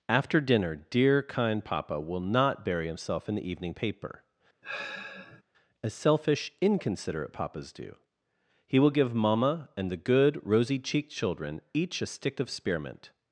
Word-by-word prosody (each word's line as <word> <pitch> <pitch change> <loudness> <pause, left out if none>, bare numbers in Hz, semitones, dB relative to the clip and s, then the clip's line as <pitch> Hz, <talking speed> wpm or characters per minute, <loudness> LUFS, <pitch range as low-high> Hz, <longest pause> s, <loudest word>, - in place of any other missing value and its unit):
After 135 +7 +4
dinner, 110 - +2
dear 125 - +3
kind 115 -6 -1
Papa - - -4
will 85 +4 -5
not 125 +9 +2
bury 85 -3 -1
himself 80 +5 -5
in 105 - -1
the 95 -3 -5
evening 90 -1 -6
paper, - - -7 1.6
as 110 - -3
selfish, 150 0 +2
inconsiderate 185 - 0
papas 70 -2 -8
do - - -14 0.7
he 130 - +4
will 145 +2 +7
give 140 -5 +3
Mama 125 +7 +2
and 95 -1 -3
the 90 - -4
good, 135 - +4
rosy 115 +6 +3
cheeked 145 +3 -2
children 80 - -4
each 175 +4 -1
a - - -2
stick - - -5
of - - -2
Spearmint. 70 -7 -5
120 Hz, 150 wpm, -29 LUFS, 90-140 Hz, 1.6 s, will